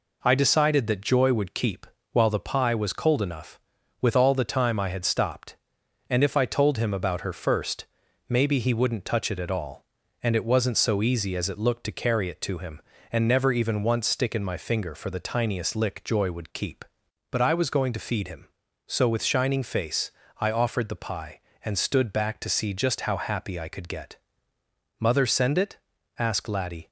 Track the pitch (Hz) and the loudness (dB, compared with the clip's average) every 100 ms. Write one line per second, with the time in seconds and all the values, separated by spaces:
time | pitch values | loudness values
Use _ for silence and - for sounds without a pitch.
0 | _ _ 127 135 139 156 151 147 113 101 | _ _ 2 4 4 4 4 2 2 -2
1 | - 127 131 117 95 - 120 90 - _ | 2 4 4 4 0 -2 -2 -2 -14 _
2 | _ 123 113 101 - 135 127 113 104 - | _ 2 4 2 0 0 0 0 -2 0
3 | 156 143 95 80 - - _ _ _ _ | 0 2 -2 -6 -12 -20 _ _ _ _
4 | 123 127 131 131 120 135 120 107 98 92 | 2 4 4 4 0 0 0 0 -2 -2
5 | - - 95 76 - - _ _ _ _ | -2 0 -2 -4 -18 -20 _ _ _ _
6 | _ 127 139 143 131 - 143 131 113 98 | _ 0 2 2 0 2 2 2 0 0
7 | 95 90 92 - - 107 - - - _ | -2 -2 -4 -4 0 0 -2 -8 -12 _
8 | _ _ _ 123 139 139 117 113 123 113 | _ _ _ 0 2 2 0 2 0 0
9 | - 117 - 92 87 92 71 - _ _ | -2 -2 -2 -4 -2 -4 -4 -12 _ _
10 | _ _ 120 113 113 127 123 110 - 101 | _ _ 0 0 2 2 2 0 0 2
11 | 113 123 98 90 87 92 113 117 - - | 2 0 0 -2 -4 0 -2 -2 -6 -4
12 | 123 113 90 82 - 87 85 78 _ - | 0 0 -2 -4 -6 -4 -6 -10 _ -20
13 | - 117 113 127 131 120 113 104 107 120 | -4 0 4 4 4 2 2 2 2 0
14 | - - 120 107 98 87 - 113 92 73 | 0 0 0 0 -2 -4 -2 -2 -2 -6
15 | 98 90 - 123 113 95 85 110 107 - | -6 -6 -4 -2 0 -2 -2 -2 -2 -4
16 | - 110 95 85 82 - 90 - - _ | -2 0 2 -2 -10 -6 -6 -6 -20 _
17 | _ _ _ 120 123 170 160 143 131 113 | _ _ _ 0 2 2 2 2 0 -2
18 | - 117 92 76 71 _ _ _ _ - | -2 -2 -2 -10 -16 _ _ _ _ 0
19 | 123 113 - 131 135 135 127 104 78 - | 2 2 0 0 2 0 0 -2 -2 -6
20 | - _ _ - 107 113 120 - 107 101 | -6 _ _ -2 -2 2 0 0 -4 -6
21 | - 87 78 - _ _ 113 101 - 135 | -6 -8 -8 -14 _ _ -4 -4 0 0
22 | 117 107 107 - 101 - 107 95 131 - | 2 0 -2 -4 -4 -2 -2 -2 -2 -2
23 | - 95 - 101 - 87 80 - 87 85 | -2 -2 -2 -4 -4 -6 -6 -10 -8 -10
24 | 69 - _ _ _ _ _ _ _ _ | -10 -20 _ _ _ _ _ _ _ _
25 | 113 127 127 - 127 151 202 - _ _ | 2 2 2 2 2 0 -2 -8 _ _
26 | _ - 117 107 - 101 90 85 - | _ -4 -2 -2 -4 -4 -4 -8 -10